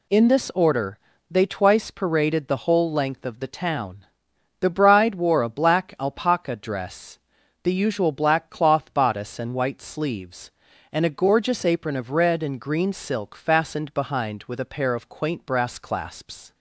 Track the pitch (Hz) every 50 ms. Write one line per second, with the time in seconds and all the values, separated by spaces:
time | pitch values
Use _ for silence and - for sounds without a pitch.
0 | _ _ 196 214 226 233 262 269 - - - 190 175 156 139 123 104 98 101 _
1 | _ _ _ _ _ _ 165 185 190 190 - - 202 196 214 220 - - _ -
2 | 196 175 160 156 151 156 156 160 139 - 139 120 - - 170 170 170 165 151 151
3 | 139 135 131 _ - 131 110 123 135 127 - - 180 175 156 131 107 92 92 101
4 | - _ _ _ _ _ _ _ _ _ _ _ - 185 175 190 202 196 202 208
5 | 220 226 196 175 175 170 165 143 117 117 113 143 156 165 170 185 185 - - -
6 | 135 139 - - - 175 175 175 _ - 120 107 - 113 104 95 92 90 - -
7 | - - - _ _ _ _ _ _ _ _ _ _ 180 185 185 202 220 202 -
8 | 185 160 139 147 151 151 151 165 _ _ - - 170 156 156 156 - _ _ 147
9 | 131 120 107 101 104 - - - 117 120 123 127 127 139 - _ - - - 151
10 | 151 143 120 95 92 90 - - - - _ _ _ _ _ _ _ _ - 156
11 | 165 165 143 - 185 196 208 226 208 254 247 - - 175 170 165 - 160 143 131
12 | 117 117 139 165 170 175 170 165 160 143 135 120 - 139 151 165 180 202 190 -
13 | - - 139 113 104 _ - - _ - 160 160 156 - - 151 156 147 _ 147
14 | 135 - 147 131 113 107 107 101 - - 123 120 127 _ - - 139 127 120 117
15 | - _ - - 151 156 175 - _ - 131 123 120 117 - - - - 110 92
16 | 82 80 - - - - - - - - _ _